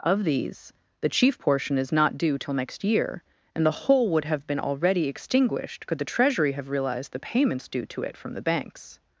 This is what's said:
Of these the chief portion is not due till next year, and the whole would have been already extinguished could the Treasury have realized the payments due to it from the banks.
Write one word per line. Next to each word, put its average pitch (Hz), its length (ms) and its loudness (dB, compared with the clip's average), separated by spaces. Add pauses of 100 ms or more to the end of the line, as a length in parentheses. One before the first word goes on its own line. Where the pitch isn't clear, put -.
Of 202 220 2
these 139 500 -2 (280)
the 156 80 2
chief - 280 2
portion 139 400 0
is 131 140 -2
not 151 260 2
due 147 200 0
till 139 160 -4
next 131 300 -4
year, 196 400 0 (300)
and 160 120 0
the 156 60 6
whole 254 380 2
would 160 160 2
have 151 220 -4
been 143 120 -2
already 160 480 0
extinguished - 760 -2
could 160 120 -2
the - 80 -2
Treasury 226 480 2
have 135 160 -6
realized 135 420 -2
the - 80 -8
payments 214 480 0
due - 200 -4
to - 160 -6
it - 120 -6
from - 180 -10
the - 80 -6
banks. - 580 -6 (200)